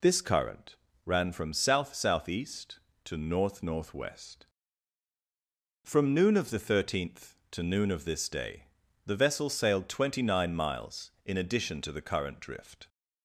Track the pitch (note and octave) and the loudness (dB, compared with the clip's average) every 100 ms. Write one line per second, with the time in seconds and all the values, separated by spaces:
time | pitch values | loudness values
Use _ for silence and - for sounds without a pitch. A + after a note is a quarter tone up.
0 | F3 F3+ - E2+ A#1 G1+ - - _ _ | 4 2 2 2 2 -8 -18 -20 _ _
1 | - F2+ F2+ F2 D#2+ D2+ - C#3 C#3 - | 0 2 2 -2 -4 0 2 2 0 -2
2 | G#2+ E2 - F#2+ D3 - - - _ _ | 0 0 0 -4 -6 -12 -16 -20 _ _
3 | - D#2+ D#2 F2 G2 - E2+ D#2+ D#2 C#2 | -10 -6 -2 0 0 -2 -4 -4 -6 -10
4 | A1 - - - - _ _ _ _ _ | -10 -12 -18 -20 -20 _ _ _ _ _
5 | _ _ _ _ _ _ _ _ - D3+ | _ _ _ _ _ _ _ _ 2 4
6 | C#3 D3 G3+ G#3 - G#2+ - G#2 F#2 F#2+ | 4 6 6 4 0 -6 2 2 4 -2
7 | F2 - - _ _ - F2 G2 G#2 F2 | -2 -6 -20 _ _ -4 0 2 2 0
8 | E2 D#2 - D2 A#1 G1+ _ _ _ _ | -2 -4 -4 -4 -6 -10 _ _ _ _
9 | - G2+ C#3+ - D3 - A2+ G2 F#2+ - | -6 2 2 2 -4 2 2 2 0 -2
10 | C#3 C3+ A#2 F#2 F2 E2 D#2 B1+ A1 - | -2 2 2 2 2 0 -2 -2 -8 -14
11 | - _ - F#2+ F2+ A#2+ - D#2 D2 D2 | -16 _ -4 -2 0 -2 -2 -6 -6 -8
12 | - E2 C#2+ C2 - C2 - - - _ | -4 -2 -2 -8 -12 -12 -14 -20 -20 _
13 | _ _ | _ _